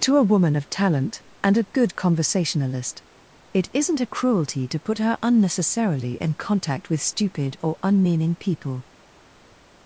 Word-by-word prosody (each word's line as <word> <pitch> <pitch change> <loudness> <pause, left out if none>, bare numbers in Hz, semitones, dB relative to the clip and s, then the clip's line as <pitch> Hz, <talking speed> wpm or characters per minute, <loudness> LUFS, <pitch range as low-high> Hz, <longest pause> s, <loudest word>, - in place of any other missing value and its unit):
To 270 +2 +5
a 280 - +6
woman 190 -8 +4
of 145 -1 -3
talent 165 -8 0 0.2
and 200 +2 +5
a 230 - +3
good 235 -1 0
conversationalist 155 - 0 0.5
it 185 -2 +1
isn't 295 +1 +1
a 250 - -1
cruelty 160 - -1
to 155 +5 -4
put 215 +7 -3
her 225 +1 +1
unnecessarily 190 - +1
in 155 -2 -1
contact 190 -3 -3
with 160 -3 -1
stupid 150 -11 -2
or 160 0 -3
unmeaning 175 -4 +3
people. 140 -9 -5
180 Hz, 145 wpm, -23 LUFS, 150-215 Hz, 0.5 s, a